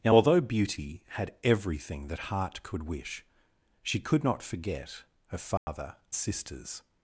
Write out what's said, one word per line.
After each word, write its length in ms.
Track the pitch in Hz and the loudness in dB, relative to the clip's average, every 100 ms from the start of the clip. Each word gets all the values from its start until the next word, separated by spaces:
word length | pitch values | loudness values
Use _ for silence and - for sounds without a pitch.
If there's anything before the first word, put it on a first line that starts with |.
Now, 120 | 113 | 10
although 280 | 110 123 175 | 8 10 4
Beauty 600 | 123 110 101 - 73 80 _ | 4 0 0 -2 -8 -12 _
had 260 | - 98 _ | -6 -6 _
everything 640 | 127 110 95 76 - 71 71 | 4 4 2 -4 -6 -10 -8
that 120 | 80 | -8
heart 440 | - 98 92 - | -6 -4 -4 -8
could 200 | - 90 | -10 -8
wish, 420 | 78 76 - - _ _ _ _ _ _ | -6 -8 -8 -14 _ _ _ _ _ _
she 160 | - - | -4 -4
could 240 | - 156 | 2 2
not 200 | 143 - | 2 -2
forget 600 | - 90 92 73 - - - _ _ | -6 -6 -4 -6 -8 -16 -20 _ _
her 100 | - | -10
father 600 | - 101 - - 69 - _ | -4 -4 -4 -10 -12 -14 _
sisters. 680 | - - 98 - 67 65 - _ _ | -6 -4 -6 -8 -14 -14 -16 _ _